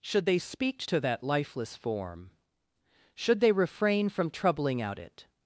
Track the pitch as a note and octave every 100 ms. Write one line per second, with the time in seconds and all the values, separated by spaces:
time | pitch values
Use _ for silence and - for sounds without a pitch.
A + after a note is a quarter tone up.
0 | - G#3 F#3 F3+ - - C4 - - E3
1 | B2+ A#2+ C3 D3 D3 C3 A2+ - A#2+ G#2+
2 | F2+ E2+ F#2 _ _ _ _ _ _ _
3 | _ - - A#3 A3+ G3 F3 - G#3 G#3
4 | G#3 - E3 - F#3+ D3+ C#3+ B2 G#2+ G2
5 | E2+ - - _